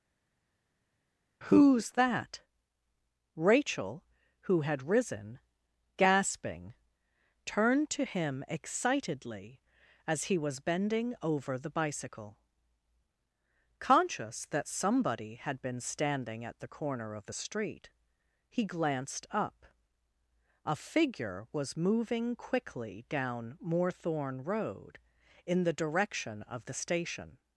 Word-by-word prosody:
"Who's 270 Hz, -7 st, +9 dB
that?" 250 Hz, -4 st, +2 dB, 0.9 s
Rachel, 215 Hz, -, +3 dB, 0.4 s
who 180 Hz, -5 st, +3 dB
had 145 Hz, -3 st, -2 dB
risen, 135 Hz, -, 0 dB, 0.6 s
gasping, 190 Hz, -, +3 dB, 0.7 s
turned 255 Hz, +8 st, +3 dB
to 275 Hz, -2 st, 0 dB
him 145 Hz, -, -3 dB
excitedly 140 Hz, -, -3 dB, 0.5 s
as 155 Hz, -2 st, 0 dB
he 195 Hz, -, +2 dB
was 145 Hz, -4 st, -3 dB
bending 210 Hz, -, 0 dB
over 140 Hz, -4 st, -2 dB
the 160 Hz, +6 st, -8 dB
bicycle. 130 Hz, -9 st, -5 dB, 1.4 s
Conscious 315 Hz, +8 st, +3 dB
that -, -, -3 dB
somebody 115 Hz, -, 0 dB
had 130 Hz, +2 st, -6 dB
been 125 Hz, -2 st, -6 dB
standing 125 Hz, -4 st, -3 dB
at 115 Hz, -, -11 dB
the -, -, -11 dB
corner 125 Hz, -8 st, -6 dB
of 105 Hz, -1 st, -12 dB
the -, -, -12 dB
street, 210 Hz, -7 st, -6 dB, 0.6 s
he 245 Hz, -, -1 dB
glanced 150 Hz, -8 st, -2 dB
up. -, -, -2 dB, 1.0 s
A 155 Hz, -, +1 dB
figure 130 Hz, -, -1 dB
was 140 Hz, -5 st, -4 dB
moving 230 Hz, +6 st, +1 dB
quickly 120 Hz, -, -5 dB
down 125 Hz, -4 st, -4 dB
Moorthorne 165 Hz, -6 st, -2 dB
Road 205 Hz, +5 st, -5 dB, 0.5 s
in 180 Hz, +1 st, +2 dB
the 170 Hz, -, +3 dB
direction 155 Hz, -, -1 dB
of 120 Hz, +1 st, -11 dB
the 135 Hz, -, -10 dB
station. 170 Hz, -, -3 dB
155 Hz, 100 wpm, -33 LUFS, 125-205 Hz, 1.4 s, Who's